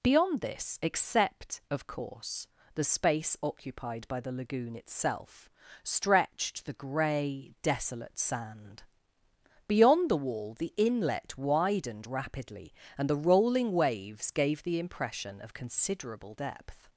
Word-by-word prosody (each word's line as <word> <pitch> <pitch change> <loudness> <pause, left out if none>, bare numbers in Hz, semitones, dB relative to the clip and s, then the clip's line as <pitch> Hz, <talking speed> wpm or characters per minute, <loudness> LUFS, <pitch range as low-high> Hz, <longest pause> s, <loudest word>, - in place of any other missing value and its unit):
Beyond 305 +5 +5
this - - -5
except - - +1
of - - -4
course - - -7 0.3
the 155 - 0
space 155 +2 +2
occupied 125 -5 -6
by 130 -2 -4
the 130 +1 -7
lagoon 125 -2 -6
itself 115 - -5 0.3
stretched - - +2
the - - -7
gray, 145 -1 -1
desolate 125 -5 -2
sand. 110 -3 -4 0.8
Beyond 255 +11 +8
the - - +4
wall 115 -6 -5
the 165 +4 -5
inlet 215 - +1
widened 140 - 0
rapidly, 125 -4 -8 0.2
and 140 +1 -1
the 150 - +3
rolling 215 - +5
waves 105 - 0
gave 150 0 +1
the 170 -1 -1
impression 100 - -6
of 110 - -15
considerable 120 - -3
depth. - - -10
140 Hz, 120 wpm, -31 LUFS, 115-170 Hz, 0.8 s, Beyond